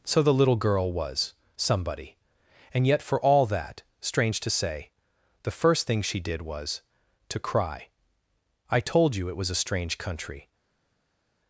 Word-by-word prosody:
So 160 - +4
the 150 -1 +5
little 135 -2 +5
girl 100 -4 +1
was 90 - -2 0.2
Somebody; 90 - -2 0.6
and 125 +1 +2
yet 145 +2 +4
for 135 - -1
all 140 0 +6
that, 100 -9 -5 0.2
strange 110 -3 +1
to - - -5
say, - - -1 0.5
the - - -3
first 165 -1 +3
thing 110 -3 0
she 100 +1 -2
did 85 -2 -5
was 75 -3 -6 0.5
to - - -4
cry. - - -3 0.8
I 125 - +5
told 160 +1 +3
you 90 -2 -4
it 90 - -8
was 95 -1 -2
a 90 - +2
strange 85 -4 -2
country. 70 +1 -9
105 Hz, 155 wpm, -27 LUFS, 90-135 Hz, 0.8 s, all